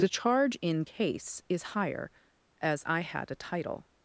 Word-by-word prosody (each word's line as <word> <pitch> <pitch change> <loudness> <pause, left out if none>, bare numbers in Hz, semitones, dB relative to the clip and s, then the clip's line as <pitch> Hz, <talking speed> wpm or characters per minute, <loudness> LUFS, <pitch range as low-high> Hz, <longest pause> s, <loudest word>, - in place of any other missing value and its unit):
The 190 - +8
charge 250 +5 +4
in 160 -2 +2
case 200 +6 -2
is 180 +3 -2
higher 205 -3 -1 0.5
as 150 -2 +1
I 165 +1 +3
had 170 -2 -4
a - - -3
title. - - -5
180 Hz, 165 wpm, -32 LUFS, 160-220 Hz, 0.5 s, The